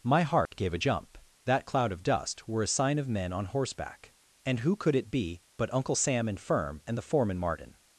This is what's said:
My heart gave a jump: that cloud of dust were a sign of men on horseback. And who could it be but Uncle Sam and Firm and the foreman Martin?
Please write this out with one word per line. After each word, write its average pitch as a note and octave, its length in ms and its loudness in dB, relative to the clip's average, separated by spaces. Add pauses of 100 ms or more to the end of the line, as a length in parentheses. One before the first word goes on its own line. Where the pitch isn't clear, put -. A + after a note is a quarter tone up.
My D3 200 4
heart C#3+ 320 2
gave F2+ 180 0
a E2+ 60 -2
jump: F#2 400 -2 (260)
that C3 220 2
cloud B2 260 0
of F2 120 -8
dust - 440 -2
were A2 140 0
a G2+ 60 0
sign C#3 300 2
of C#3 120 -2
men F#2 240 -2
on G2 100 -2
horseback. - 720 -6 (320)
And B2+ 140 0
who E3+ 180 2
could D3 180 2
it B2 160 0
be F2 300 -2 (160)
but A#2 160 -2
Uncle C3 220 0
Sam A#2+ 340 0
and G2 100 -4
Firm D#2 480 -2
and A#2 100 -2
the - 40 -4
foreman A2 360 2
Martin? D#2+ 380 -2 (220)